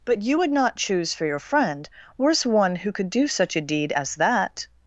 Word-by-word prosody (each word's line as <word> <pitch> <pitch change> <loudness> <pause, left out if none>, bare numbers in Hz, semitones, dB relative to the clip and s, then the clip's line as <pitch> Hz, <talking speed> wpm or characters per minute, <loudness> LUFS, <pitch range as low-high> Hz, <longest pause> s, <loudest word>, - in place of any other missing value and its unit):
"But 235 -4 -1
you 280 +8 +1
would 350 -3 +1
not 265 -5 +1
choose 175 -4 -1
for 160 - -5
your 145 -2 -3
friend 155 - -1 0.3
worse 300 +3 +3
one 205 -6 +3
who 205 +4 -5
could 195 -2 -4
do 255 +9 +1
such 185 - 0
a - - +1
deed 150 0 -2
as 140 -2 -2
that?" - - 0
200 Hz, 220 wpm, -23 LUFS, 160-260 Hz, 0.3 s, worse